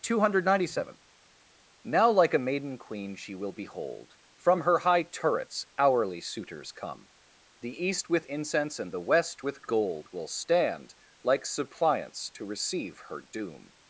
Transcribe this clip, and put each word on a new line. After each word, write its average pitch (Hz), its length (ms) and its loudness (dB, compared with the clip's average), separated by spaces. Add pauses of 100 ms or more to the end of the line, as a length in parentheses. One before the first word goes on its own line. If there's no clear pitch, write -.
Two 226 200 0
hundred 196 240 4
ninety 190 280 2
seven - 240 -4 (840)
Now, 190 260 4
like 180 240 6
a 151 60 4
maiden 135 400 -2
queen, 101 380 -10
she 98 200 -12
will 98 160 -6
behold, 78 640 -10 (180)
From 175 280 2
her 165 160 4
high 175 240 4
turrets, - 640 -2 (120)
hourly 117 440 4
suitors 82 500 -12
come; 65 380 -12 (520)
The 127 220 -6
East 185 240 -4
with 165 180 2
incense, 147 520 -2
and 92 140 -6
the 90 80 -4
West 143 440 2
with 135 240 -6
gold, 98 460 0
Will 85 160 -8
stand, 117 680 0 (280)
like 135 220 2
suppliants, - 840 -2
to - 120 -12
receive 104 640 -6
her 73 140 -8
doom! 69 500 -10 (180)